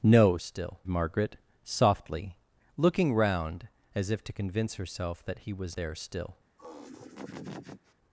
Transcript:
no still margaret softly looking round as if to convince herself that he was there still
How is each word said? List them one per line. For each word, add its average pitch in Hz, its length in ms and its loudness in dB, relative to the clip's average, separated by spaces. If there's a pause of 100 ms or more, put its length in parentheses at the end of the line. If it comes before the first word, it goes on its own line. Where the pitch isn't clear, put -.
no 107 340 8
still - 500 -10
margaret 87 480 -2 (280)
softly 95 720 0 (420)
looking 165 360 2
round 90 540 0 (260)
as 98 160 -2
if 110 140 -2
to - 100 -12
convince 101 440 -4
herself 87 500 -8
that 92 140 -8
he 107 120 -10
was 92 240 -8
there 80 200 -6
still 87 400 -10 (1800)